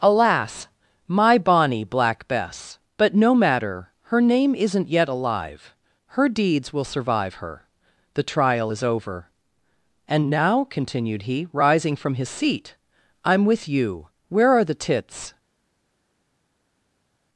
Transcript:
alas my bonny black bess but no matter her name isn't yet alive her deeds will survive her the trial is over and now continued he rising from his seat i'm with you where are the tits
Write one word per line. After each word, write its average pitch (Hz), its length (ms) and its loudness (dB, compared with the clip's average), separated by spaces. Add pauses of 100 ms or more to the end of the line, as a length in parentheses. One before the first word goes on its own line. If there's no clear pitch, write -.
alas 202 640 2 (400)
my 220 300 4
bonny 160 460 2
black 117 440 -2
bess - 520 -6 (180)
but 214 160 2
no 220 220 4
matter 113 560 0 (120)
her 233 180 -2
name 254 340 2
isn't 190 340 -2
yet 165 180 2
alive 110 680 -6 (360)
her 277 160 2
deeds 190 460 0
will 143 100 -4
survive 113 520 -4
her 80 300 -14 (500)
the 143 80 -2
trial 120 500 0
is 107 120 -6
over 107 460 -4 (760)
and 151 240 0
now 185 340 0
continued 113 580 -6
he 131 300 -6
rising 151 440 2
from 139 180 -4
his 127 160 -6
seat - 460 -4 (480)
i'm 190 200 4
with 214 240 0
you 107 380 -2 (220)
where 226 240 2
are 233 120 4
the 156 100 -4
tits - 600 -6 (2000)